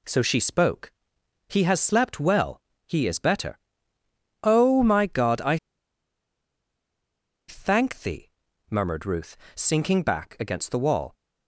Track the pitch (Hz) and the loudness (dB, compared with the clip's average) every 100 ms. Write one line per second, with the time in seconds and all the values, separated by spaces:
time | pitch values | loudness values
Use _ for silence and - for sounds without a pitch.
0 | - 135 117 127 - - 160 - - _ | -2 -2 0 -2 -2 0 0 -2 -16 _
1 | _ _ _ _ _ 202 175 190 - 214 | _ _ _ _ _ 0 2 0 0 0
2 | 254 - 147 196 73 - _ _ _ 165 | -2 -2 0 0 -2 -8 _ _ _ -2
3 | 107 85 160 196 - - _ _ _ _ | -2 -2 -2 -2 -6 -12 _ _ _ _
4 | _ _ _ _ 214 226 247 262 233 208 | _ _ _ _ 2 4 6 4 4 4
5 | 208 - 120 120 135 160 _ _ _ _ | 2 0 0 0 0 -2 _ _ _ _
6 | _ _ _ _ _ _ _ _ _ _ | _ _ _ _ _ _ _ _ _ _
7 | _ _ _ _ - - - 208 262 - | _ _ _ _ -20 -8 0 0 0 -4
8 | 101 78 _ _ _ _ _ 107 95 80 | -8 -8 _ _ _ _ _ -2 -2 -4
9 | 98 85 - - - - - 156 156 190 | -2 -4 -6 -20 -20 -4 0 0 2 0
10 | 156 80 - - 107 90 - 123 139 107 | 0 -4 -6 -10 -6 -6 -4 -2 0 -2
11 | 65 _ _ _ | -4 _ _ _